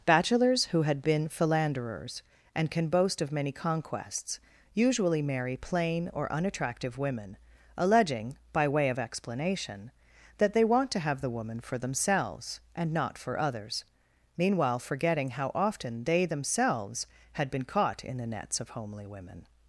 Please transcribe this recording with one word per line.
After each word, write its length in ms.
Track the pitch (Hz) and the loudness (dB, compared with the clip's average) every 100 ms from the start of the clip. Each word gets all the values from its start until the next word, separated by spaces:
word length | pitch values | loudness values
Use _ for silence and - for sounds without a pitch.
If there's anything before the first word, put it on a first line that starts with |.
Bachelors 600 | - 165 - 240 247 254 | 8 6 6 4 4 4
who 160 | - 165 | 2 2
had 220 | 151 143 | 2 2
been 260 | 156 151 156 | 2 2 0
philanderers 920 | - 160 160 156 135 120 90 - - _ _ _ | 0 2 4 2 -2 -4 -8 -10 -14 _ _ _
and 160 | - 160 | -4 -2
can 160 | 165 165 | 0 2
boast 340 | 180 190 - | 4 2 0
of 100 | 147 | -2
many 200 | 147 139 | -2 -2
conquests 880 | - 165 160 - 107 98 - - - _ _ _ | -2 -2 -2 -2 -8 -6 -10 -8 -12 _ _ _
usually 480 | 202 247 240 180 156 | 2 2 4 2 2
marry 340 | 147 131 127 | 0 -2 -4
plain 540 | 131 - 175 165 165 175 | -6 -2 0 0 0 -4
or 200 | - 147 | -4 -2
unattractive 640 | 147 190 - 131 117 131 120 | -2 -2 -2 -6 -4 -8 -2
women 400 | 139 120 101 107 - - _ - | -4 -4 -8 -18 -20 -20 _ 0
alleging, 580 | 180 226 185 117 131 143 _ | 4 6 4 -2 -6 -10 _
by 160 | 160 147 | 0 2
way 220 | 147 139 | 4 2
of 80 | 123 | 0
explanation, 920 | 117 - - 120 170 190 - 101 110 _ _ - - - | -4 -8 -8 -4 -2 -4 -6 -12 -14 _ _ -20 -20 2
that 160 | 208 | 4
they 100 | 226 | 6
want 260 | 220 240 269 | 6 4 2
to 100 | 202 | -2
have 200 | 156 135 | 0 0
the 100 | 131 | -2
woman 300 | 117 110 113 | -4 -6 -8
for 180 | - 127 | -6 -4
themselves 840 | 123 135 - 196 113 71 - - _ | -2 -2 2 2 2 -6 -12 -14 _
and 200 | - 170 | -4 0
not 240 | 160 127 - | 0 0 -4
for 200 | - - | -6 -2
others, 460 | 151 117 107 - - _ _ _ _ - | -2 -2 -8 -10 -10 _ _ _ _ 0
meanwhile 420 | - 185 135 120 | 2 4 2 0
forgetting 520 | - 139 165 156 135 | -2 0 2 2 0
how 200 | 120 135 | -2 -2
often 520 | - 202 - 127 117 120 | 0 0 -2 -8 -4 2
they 180 | 170 | 2
themselves 840 | 180 151 135 - 247 127 101 120 - - - | 2 -2 -2 0 2 0 -4 -8 -10 -14 -12
had 160 | - 135 | -4 -2
been 160 | 139 127 | -2 -2
caught 360 | 208 170 - | 0 0 -2
in 140 | - 127 | -8 -6
the 120 | 117 | -4
nets 340 | 107 - - | -6 -4 -6
of 80 | 113 | -6
homely 360 | 123 104 104 101 | -8 -10 -10 -12
women. 400 | 101 90 92 - _ | -12 -14 -16 -18 _